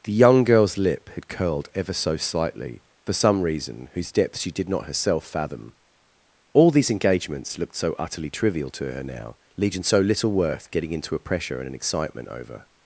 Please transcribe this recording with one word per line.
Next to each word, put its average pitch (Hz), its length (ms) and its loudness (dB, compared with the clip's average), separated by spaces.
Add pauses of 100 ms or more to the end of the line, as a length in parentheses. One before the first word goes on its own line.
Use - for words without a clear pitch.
The 107 80 -4
young 123 320 8
girl's 110 360 4
lip 92 300 0
had - 180 -12
curled 80 480 -4
ever 95 180 -4
so 80 240 -2
slightly. 69 640 -6 (240)
For 101 80 -4
some 101 280 4
reason, 69 520 -4
whose 87 180 -6
depth - 280 0
she - 100 -6
did 90 180 -4
not 90 180 -4
herself 80 400 -2
fathom, 65 500 -8 (800)
all 160 180 8
these 143 180 2
engagements 92 680 0
looked - 180 -8
so 82 240 -2
utterly 78 300 -8
trivial 80 420 -2
to 67 200 -8
her 65 120 -8
now; 58 340 -12 (200)
legion 92 260 -2
so 104 160 4
little 104 320 2
worth 85 400 -2
getting 78 200 -4
into 80 220 -6
a 78 60 -4
pressure 82 400 -6
and 65 80 -8
an 65 80 -10
excitement 65 540 -6
over. 57 380 -14 (180)